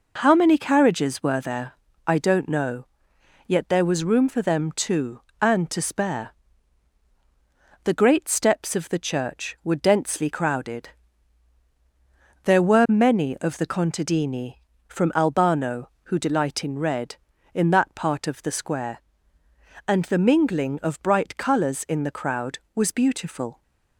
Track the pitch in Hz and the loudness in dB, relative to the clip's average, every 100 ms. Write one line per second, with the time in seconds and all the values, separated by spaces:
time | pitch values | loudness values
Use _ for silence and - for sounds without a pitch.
0 | _ - 262 330 339 311 - 277 269 175 | _ 0 4 6 6 4 4 4 4 2
1 | 139 131 147 135 131 123 123 _ _ _ | -4 -2 -2 -2 -2 -6 -8 _ _ _
2 | - 160 185 185 - 151 135 123 - _ | -2 0 2 0 0 -2 -2 -6 -14 _
3 | _ _ _ _ - 180 - 180 175 175 | _ _ _ _ -2 -2 0 0 2 0
4 | 165 233 262 - 190 160 156 - - 170 | 0 2 2 0 -2 -2 -2 -6 -4 -2
5 | 127 117 _ _ 220 214 170 - - - | -4 -10 _ _ 0 0 -2 -6 -6 -4
6 | 202 127 113 _ _ _ _ _ _ _ | -4 -6 -10 _ _ _ _ _ _ _
7 | _ _ _ _ _ _ _ _ - - | _ _ _ _ _ _ _ _ -4 2
8 | 220 311 - - 220 - - 190 - 175 | 4 4 0 0 0 0 -2 -6 -4 -6
9 | - 147 127 - - - 165 160 190 202 | -4 -4 -4 -8 -14 -10 -4 0 4 4
10 | - - 151 - 165 135 120 117 - _ | 2 -4 -6 -2 -2 -2 -6 -12 -14 _
11 | _ _ _ _ _ _ _ _ _ _ | _ _ _ _ _ _ _ _ _ _
12 | _ _ _ _ - 185 180 220 233 214 | _ _ _ _ 2 4 6 4 6 4
13 | 240 220 139 - 165 - 156 - 170 - | 4 2 0 -2 -6 -4 -6 -2 -4 -4
14 | 156 165 143 127 123 - _ _ _ - | -2 -2 -2 -6 -8 -14 _ _ _ -2
15 | 170 160 160 165 180 156 127 123 120 _ | 0 2 0 2 2 2 -2 -6 -12 _
16 | - 175 156 151 147 - 143 139 156 127 | -6 -4 0 0 -2 -4 -8 -4 -4 -4
17 | 120 - _ _ _ - 170 190 - - | -6 -14 _ _ _ 0 4 4 2 -4
18 | 160 147 - 135 156 - - 143 120 113 | -4 -2 -6 -6 -8 -8 -6 -6 -6 -10
19 | _ _ _ _ _ _ _ - - 196 | _ _ _ _ _ _ _ -12 -2 0
20 | 175 185 202 311 294 165 135 143 160 147 | 2 2 4 4 2 0 -4 -4 -6 -4
21 | 185 196 - - - 269 143 135 - 156 | 0 0 0 -8 -2 0 0 -4 -6 -4
22 | 147 - 143 123 123 - _ - 214 - | -4 -4 -4 -4 -6 -10 _ -2 -2 0
23 | 262 - - - 120 - _ _ _ | -2 -2 -10 -8 -10 -10 _ _ _